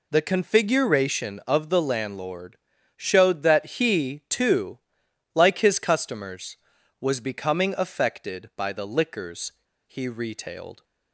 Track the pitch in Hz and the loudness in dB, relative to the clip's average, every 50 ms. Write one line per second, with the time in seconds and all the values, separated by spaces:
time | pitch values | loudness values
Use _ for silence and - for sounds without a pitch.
0 | _ _ 143 156 151 - 185 185 175 - - 226 220 202 254 269 269 220 156 135 | _ _ -2 -2 0 0 -2 -2 -2 2 2 2 4 4 2 2 4 4 4 2
1 | 135 139 - - 123 104 101 101 - - 135 156 156 151 180 180 160 139 123 113 | 2 0 -2 -4 -6 -8 -10 -10 -2 0 0 0 2 2 0 0 2 2 0 -2
2 | 107 104 101 95 92 92 90 87 90 90 _ _ _ _ _ _ _ _ _ _ | -2 -4 -6 -8 -8 -8 -10 -10 -12 -16 _ _ _ _ _ _ _ _ _ _
3 | - - - 190 185 185 180 151 139 165 156 151 151 - - - 247 240 208 170 | -4 4 4 6 6 4 2 2 4 4 4 4 2 -4 -4 0 2 2 2 2
4 | 139 127 139 147 _ _ - - 247 240 175 120 98 92 101 _ _ _ _ _ | 0 -2 -6 -10 _ _ -2 0 2 2 2 2 0 -6 -12 _ _ _ _ _
5 | _ _ _ _ _ _ _ 160 170 190 185 - - 202 190 - - - 165 - | _ _ _ _ _ _ _ 6 6 6 6 4 2 2 2 2 2 0 0 0
6 | - - 123 107 101 95 92 90 - - - _ _ _ _ _ _ _ _ _ | 0 -6 -6 -10 -8 -10 -12 -12 -14 -16 -16 _ _ _ _ _ _ _ _ _
7 | 123 135 135 123 113 131 123 - - 156 151 175 190 196 190 - 185 - - - | -2 -2 -2 0 -4 -8 -8 -4 -2 -2 0 0 0 -2 0 -4 -4 -4 -2 -2
8 | 139 117 - - - 104 92 92 104 - _ - 98 101 98 104 101 101 110 147 | -2 -2 -2 -6 -12 -10 -10 -10 -14 -16 _ -6 -6 -6 -4 -6 -8 -2 -2 -2
9 | 165 - - 107 95 85 85 - - - _ _ _ _ _ _ _ _ - 139 | -2 -2 -4 -10 -10 -10 -10 -10 -10 -10 _ _ _ _ _ _ _ _ -10 -8
10 | 131 127 117 110 117 113 107 - - - 87 90 87 90 95 - _ _ _ _ | -8 -6 -6 -6 -8 -8 -8 -10 -12 -12 -12 -12 -14 -14 -16 -20 _ _ _ _
11 | _ _ | _ _